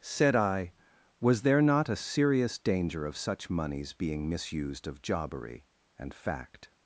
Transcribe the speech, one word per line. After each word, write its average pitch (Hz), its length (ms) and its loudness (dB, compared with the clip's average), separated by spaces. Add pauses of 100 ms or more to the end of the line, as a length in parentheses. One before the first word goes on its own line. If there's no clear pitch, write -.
Said 143 320 2
I: 95 380 2 (460)
"Was 120 240 4
there 139 180 6
not 147 260 4
a 110 80 0
serious 135 600 0
danger 87 480 0
of 76 100 -6
such - 360 -6
moneys 73 420 -4
being 78 340 -4
misused 78 600 -6
of 71 160 -12
jobbery, 69 640 -6 (300)
and 69 140 -10
fact?" - 600 -10 (140)